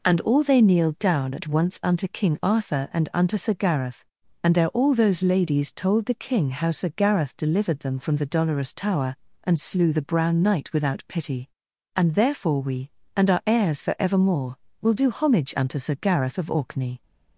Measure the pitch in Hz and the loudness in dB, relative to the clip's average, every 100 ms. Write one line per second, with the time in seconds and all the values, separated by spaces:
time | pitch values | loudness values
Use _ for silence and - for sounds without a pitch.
0 | - 170 - 269 285 262 214 175 160 156 | 2 2 2 2 4 4 6 4 2 0
1 | 196 151 131 139 151 151 175 - 180 175 | 0 0 -2 -6 -2 0 0 -2 -2 -2
2 | 185 - 185 151 180 220 - 139 135 165 | -4 -2 -2 0 0 -2 -2 -4 -2 -2
3 | 156 175 180 208 - 196 190 147 127 - | -2 0 0 0 -2 -2 0 0 -4 -10
4 | _ _ _ _ 175 170 165 233 285 233 | _ _ _ _ 0 2 0 0 0 2
5 | 220 180 185 185 175 143 143 - 185 214 | 2 2 0 0 0 0 -2 -4 0 0
6 | 214 240 - 247 139 131 165 160 175 - | 0 -6 -2 -2 0 -2 -2 -2 -4 0
7 | 202 202 143 - 151 180 202 143 135 131 | 0 2 -2 -4 -2 0 -2 -4 -4 -4
8 | - 147 147 165 160 143 135 - 202 175 | -2 -2 0 0 0 -2 -4 -4 -2 -2
9 | 131 135 - - - 165 - 185 170 151 | -2 -6 -18 -8 -2 0 0 0 2 0
10 | 143 165 165 165 196 180 - 156 143 135 | 0 0 2 2 2 0 -2 -2 -2 -4
11 | - 170 - 127 131 _ _ _ _ - | -6 -8 -6 -8 -8 _ _ _ _ 0
12 | 170 160 254 294 170 143 135 131 135 _ | 2 2 0 0 -2 -2 -2 -6 -8 _
13 | - - 190 180 - 233 190 151 - - | -6 0 2 2 2 2 2 0 -4 -2
14 | 180 190 190 160 127 131 - _ 220 214 | 0 2 2 0 -4 -10 -20 _ -2 2
15 | 269 - 302 214 135 - 131 143 - 139 | 0 0 2 2 0 -2 -2 -2 -4 -2
16 | 202 165 131 - 170 156 131 135 127 127 | 0 0 0 -4 -2 -4 -4 -6 -6 -8
17 | _ _ _ | _ _ _